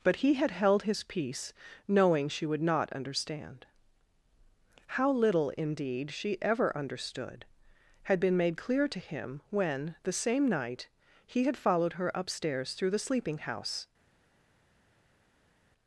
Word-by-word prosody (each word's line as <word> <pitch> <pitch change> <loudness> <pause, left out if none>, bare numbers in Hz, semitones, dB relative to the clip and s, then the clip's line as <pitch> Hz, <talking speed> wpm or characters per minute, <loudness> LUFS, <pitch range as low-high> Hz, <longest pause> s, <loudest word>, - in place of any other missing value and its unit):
But 185 -1 +5
he 285 +3 +5
had 295 0 +2
held 200 +2 +4
his 210 -2 -1
peace, 145 -9 -5 0.3
knowing 180 -8 +5
she 150 +3 -3
would 155 -1 -1
not 165 -3 +1
understand. 135 0 -5 1.2
How 270 +2 +2
little, 215 - +3
indeed, 150 -3 -4
she 195 +5 -4
ever 220 -5 +2
understood, 135 -4 -7 0.6
had 195 -2 +3
been 185 -1 +4
made 170 -2 +2
clear 270 +7 +1
to 205 -9 -7
him 140 -4 -9
when, 165 -6 -1
the 185 - -1
same 245 +8 +2
night, 125 - -2 0.4
he 250 0 0
had 295 -1 +2
followed 170 -7 +2
her 180 -1 -2
upstairs 155 -8 -3
through 190 - 0
the 210 - +1
sleeping 215 - -2
house. - - -5
175 Hz, 135 wpm, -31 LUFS, 150-210 Hz, 1.2 s, But